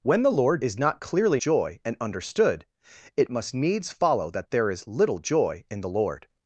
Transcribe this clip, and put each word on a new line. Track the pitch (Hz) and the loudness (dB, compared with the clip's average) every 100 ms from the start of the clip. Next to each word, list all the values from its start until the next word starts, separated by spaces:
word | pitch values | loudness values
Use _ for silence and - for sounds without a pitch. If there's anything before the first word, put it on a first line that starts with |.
When | 120 196 | 4 4
the | 269 | 4
Lord | 165 127 170 | 4 2 2
Is | 127 101 | -2 0
not | 139 - | -2 -2
clearly | - 170 220 139 | -4 0 2 2
joy | 147 147 78 85 | 2 0 0 -6
and | 113 117 | -8 -6
understood, | 113 92 - - 190 82 - _ _ - - - | -6 -6 -6 2 2 2 -10 _ _ -20 -6 0
it | - | 0
must | 120 - | -2 -4
needs | 127 156 214 175 | -2 -2 -2 -6
follow | - 170 123 82 | 0 2 2 -2
that | 95 - | -6 -2
there | 120 107 | 0 0
is | 90 - | -2 -8
little | 117 208 92 | 0 0 0
"joy | - 151 95 80 _ | 0 2 2 -2 _
in | 101 | -8
the | 92 | -4
Lord." | 98 101 69 - _ | -2 -2 -4 -14 _